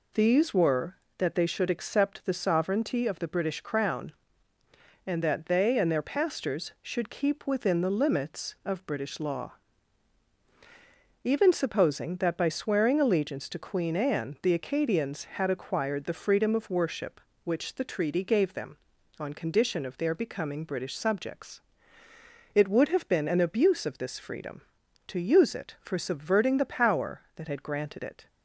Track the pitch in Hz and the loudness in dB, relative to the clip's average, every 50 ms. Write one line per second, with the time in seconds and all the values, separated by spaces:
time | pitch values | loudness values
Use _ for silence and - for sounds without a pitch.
0 | _ _ _ - 214 226 240 285 330 - - 185 175 147 131 127 139 180 - _ | _ _ _ 2 4 6 6 4 4 4 4 4 4 4 4 2 -2 -4 -10 _
1 | _ _ _ - 190 170 - 180 170 165 - - 185 175 175 - - - - 214 | _ _ _ -2 -2 0 2 2 0 0 0 -2 0 0 0 -4 -4 0 2 2
2 | 196 202 _ - _ - 180 - - 190 165 160 165 - 190 220 220 - - 240 | 2 2 _ -8 _ -4 -4 -2 0 0 2 2 2 0 -2 -2 -2 -2 -2 -2
3 | 240 220 185 - 175 160 - 180 156 156 - - _ - - 220 220 180 135 123 | -2 -2 -4 -4 -6 -2 -2 -2 -2 -2 -4 -6 _ -4 -2 0 0 0 -2 -4
4 | - 151 - _ _ _ _ _ _ _ _ _ _ _ _ _ - - _ _ | -6 -10 -14 _ _ _ _ _ _ _ _ _ _ _ _ _ -20 -20 _ _
5 | _ 196 175 170 165 156 143 - 156 - 180 180 196 226 262 247 180 165 160 156 | _ -4 -4 0 0 0 0 -2 0 0 2 2 2 2 2 2 2 2 0 0
6 | - - - 285 311 311 - - - 147 131 160 - - - _ _ - - 240 | -2 -2 -4 -2 -2 -2 -4 -6 -6 -4 -4 -4 -8 -12 -16 _ _ -6 -4 -4
7 | 233 - - - - 285 285 - - 269 269 254 - 208 175 170 175 185 196 214 | -4 -4 -6 -2 -2 -2 -2 -2 -4 -4 -4 0 0 2 2 2 2 0 0 0
8 | 269 311 220 143 135 165 - - - - - _ _ 196 196 185 _ - 151 139 | 0 2 2 0 -2 -4 -10 -12 -12 -12 -14 _ _ -6 -6 -6 _ -8 -6 -6
9 | 139 143 - - 156 151 139 127 117 - - _ _ _ _ _ _ _ _ _ | -6 -8 -6 -6 -6 -4 -4 -6 -8 -10 -12 _ _ _ _ _ _ _ _ _
10 | _ _ _ _ _ _ _ _ _ _ _ _ - - - - - - _ _ | _ _ _ _ _ _ _ _ _ _ _ _ -20 -20 -20 -20 -20 -20 _ _
11 | _ _ _ _ _ 240 269 285 403 370 349 - - 226 - 214 185 151 143 - | _ _ _ _ _ 0 4 6 6 6 6 4 -2 0 4 4 4 4 4 -2
12 | 120 147 185 180 190 175 165 - 175 165 - - - 220 208 208 214 240 277 302 | -6 -6 -4 0 0 -2 0 2 0 0 0 -2 -2 0 2 2 4 4 4 4
13 | 294 247 190 156 147 - 147 139 - - - 165 - - - 185 170 165 160 180 | 4 4 4 2 0 -2 -6 -10 -10 -10 -10 -12 -10 -4 -4 -2 -2 0 -2 0
14 | 240 285 220 135 113 127 147 _ - 185 175 165 - - 277 294 302 233 208 160 | 0 0 0 -2 -2 -6 -10 _ 0 2 2 2 0 -2 -2 0 2 2 2 0
15 | 143 139 143 - - - - - 190 185 185 185 - - 196 160 139 139 143 143 | 0 -2 -6 -10 -12 -12 -6 -4 0 0 0 -2 -4 -4 -2 -2 -2 -2 -4 -4
16 | 143 - 170 - - - 202 202 220 214 220 226 - - 185 175 170 160 - - | -4 -4 -8 -4 2 2 4 4 4 2 0 -2 -2 -2 0 0 0 0 -2 -8
17 | - - _ - _ _ _ _ _ 170 170 160 - - - - 254 - - - | -10 -10 _ -16 _ _ _ _ _ -4 -4 -4 -6 -10 -6 -6 -6 -6 -2 -2
18 | 170 151 143 180 190 - 233 208 196 180 - 120 107 107 - _ _ _ _ _ | -2 0 0 -2 0 2 2 2 2 0 -2 -10 -10 -10 -14 _ _ _ _ _
19 | _ _ _ - 156 143 147 - - 165 156 208 240 - - 170 135 127 127 - | _ _ _ -10 -8 -8 -8 -6 -6 0 2 2 2 2 -2 -4 -6 -6 -6 -4
20 | 165 160 160 - 233 233 - - 165 143 143 151 160 - 143 123 127 135 - - | -4 -4 -2 -4 -6 -8 -4 -6 -6 -6 -6 -8 -8 -6 -6 -6 -6 -6 -8 -4
21 | - 220 214 180 - 110 - _ - - - - _ _ _ _ _ _ - - | -2 -2 -2 -2 -6 -10 -12 _ -18 -20 -20 -20 _ _ _ _ _ _ -20 -20
22 | - - - - - - - - - _ _ 208 202 190 196 233 294 285 339 359 | -20 -20 -20 -20 -20 -20 -20 -20 -20 _ _ 4 4 6 6 4 4 4 2 -2
23 | - _ 190 156 147 151 175 180 180 160 - 220 285 392 339 - - 151 - _ | 0 _ 0 0 2 2 2 2 2 2 2 4 4 4 4 2 -2 -6 -6 _
24 | 131 127 - - - - - - - - - - _ _ _ _ _ _ _ _ | -8 -8 -8 -12 -10 -10 -10 -10 -10 -12 -12 -14 _ _ _ _ _ _ _ _
25 | _ - - 180 175 190 285 381 302 - - - - - - _ _ - 190 175 | _ -8 -6 -4 0 6 6 6 6 6 0 -8 -10 -12 -18 _ _ -6 -6 -6
26 | - - 170 139 151 151 185 208 220 262 262 269 269 - - - 240 226 180 135 | -4 -4 -6 -6 0 2 2 4 4 4 2 0 -2 -2 0 2 2 2 4 2
27 | 113 - - - _ _ _ - 156 160 143 139 _ - 147 143 151 147 - - | 0 -4 -6 -12 _ _ _ -12 -8 -6 -6 -8 _ -6 -4 -4 -4 -6 -8 -10
28 | - - - - - _ _ _ | -10 -10 -12 -14 -20 _ _ _